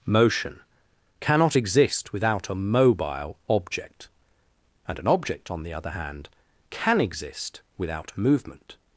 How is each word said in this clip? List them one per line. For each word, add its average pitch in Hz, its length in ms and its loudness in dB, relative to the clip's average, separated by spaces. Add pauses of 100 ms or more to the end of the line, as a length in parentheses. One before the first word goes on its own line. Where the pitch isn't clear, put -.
Motion 110 540 2 (600)
cannot 151 360 4
exist 123 560 2
without 104 380 -2
a 98 60 -4
mobile 92 840 2 (100)
object; - 600 -4 (800)
and - 100 -6
an 87 100 -2
object, 156 440 -2
on 82 140 -6
the 82 100 -8
other 80 160 -8
hand, 73 400 -10 (400)
can 226 300 0
exist - 600 -6 (160)
without 80 400 -6
movement. - 600 -2 (220)